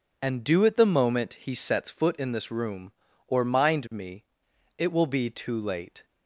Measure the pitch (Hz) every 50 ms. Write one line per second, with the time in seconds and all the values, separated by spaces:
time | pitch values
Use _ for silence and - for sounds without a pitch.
0 | _ _ _ _ - 135 131 123 110 127 160 180 208 220 220 - 226 208 175 143
1 | 127 120 120 123 117 95 - - - 135 127 - - - 117 101 - - - -
2 | 156 170 170 - 135 127 120 110 - - 117 117 117 110 101 92 92 95 _ _
3 | _ _ _ _ _ _ 131 127 120 123 127 131 143 156 160 151 120 113 117 104
4 | 95 92 90 104 _ _ _ _ _ _ _ _ _ _ _ - 165 180 170 165
5 | 165 139 127 135 123 120 - - - - 120 113 104 104 92 87 87 - _ -
6 | _ _ _ _ _